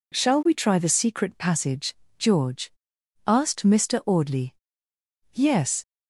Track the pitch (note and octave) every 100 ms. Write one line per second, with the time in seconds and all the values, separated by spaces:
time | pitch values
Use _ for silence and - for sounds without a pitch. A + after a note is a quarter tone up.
0 | _ - B3 C#4+ E4 D#4+ A3 F#3 E3 -
1 | A#3 - F#3+ - E3+ E3 C#3 C3+ - -
2 | _ _ A#3 F3+ B2+ B2+ - _ _ _
3 | _ _ - A#3 D#4 - G3+ G#3+ - A3+
4 | - F3+ D3 C3+ B2+ _ _ _ _ _
5 | _ _ _ - D4 A#3+ C3+ - - _